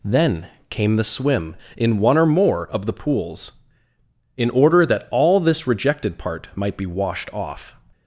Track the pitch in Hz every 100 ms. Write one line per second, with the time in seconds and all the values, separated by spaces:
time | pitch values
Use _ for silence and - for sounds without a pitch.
0 | 98 123 165 85 82 _ _ - 107 110
1 | 110 - 135 123 80 82 - - 117 107
2 | 110 151 165 160 196 87 85 107 101 -
3 | - 123 85 82 - - _ _ _ _
4 | _ _ _ - 120 127 151 175 160 104
5 | - 120 160 190 165 156 - 113 135 151
6 | 104 82 87 82 - 98 101 - 95 87
7 | 95 90 - 104 82 76 - - _ _